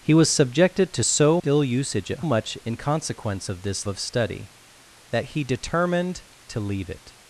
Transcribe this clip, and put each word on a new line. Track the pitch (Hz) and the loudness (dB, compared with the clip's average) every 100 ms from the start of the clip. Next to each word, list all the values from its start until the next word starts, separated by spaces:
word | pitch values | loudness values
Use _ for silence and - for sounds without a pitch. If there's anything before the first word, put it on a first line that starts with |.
He | - | 6
was | 156 156 | 6 6
subjected | - 131 127 180 - 185 | 4 2 4 2 4 0
to | - | 0
so | 113 - 151 170 | 0 4 4 4
ill | 151 143 | 2 2
usage | 139 120 139 107 92 | 2 0 0 -4 -4
at | 95 | -6
much, | 165 113 - - | 0 0 -2 -10
in | 117 | -8
consequence | 117 - 151 - - 107 98 - | -4 -2 -2 -4 -6 -6 -6 -6
of | 90 | -6
this | 98 95 107 | -6 -6 -6
of | 92 | -6
study, | - 123 104 98 104 - - - - - - | -4 -2 -2 -4 -12 -20 -20 -20 -20 -20 -4
that | 117 117 | -4 -2
he | 156 | -4
determined | 131 127 - 170 180 175 180 180 - - - | -2 -4 -2 0 2 0 -2 -6 -14 -20 -10
to | 117 | -6
leave | 101 98 90 | -4 -4 -6
it. | - - - | -12 -16 -20